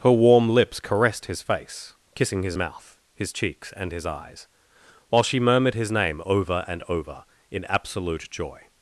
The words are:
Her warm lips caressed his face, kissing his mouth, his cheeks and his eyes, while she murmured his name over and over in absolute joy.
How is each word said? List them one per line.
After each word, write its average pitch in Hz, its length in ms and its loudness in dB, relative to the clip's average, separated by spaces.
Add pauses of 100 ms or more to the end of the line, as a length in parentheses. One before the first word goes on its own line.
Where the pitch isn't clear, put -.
Her 127 100 6
warm 117 380 8
lips 117 300 2
caressed 107 460 0
his - 180 -8
face, - 500 -8 (220)
kissing 104 260 -2
his 90 160 -4
mouth, - 460 -8 (160)
his 101 160 -8
cheeks - 440 -8
and 92 140 -8
his 85 160 -8
eyes, 76 400 -10 (640)
while 120 160 4
she 131 160 0
murmured 127 340 4
his 110 160 -4
name 87 340 -2
over 92 440 0
and 87 200 -8
over 82 360 -6 (260)
in 95 140 -8
absolute 90 640 -4
joy. 71 380 -10 (140)